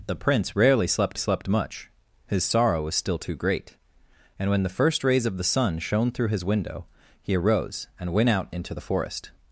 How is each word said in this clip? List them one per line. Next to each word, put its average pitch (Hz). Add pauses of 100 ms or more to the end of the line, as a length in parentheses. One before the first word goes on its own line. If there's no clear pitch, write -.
The 92
prince 127
rarely 113
slept -
slept -
much; 98 (380)
his 95
sorrow 107
was 78
still 87
too -
great; 90 (600)
and 98
when 98
the 92
first 156
rays 127
of 95
the 90
sun 98
shone 117
through 117
his 101
window, 92 (340)
he 95
arose, 87 (100)
and 90
went 113
out 98
into 87
the 85
forest. - (220)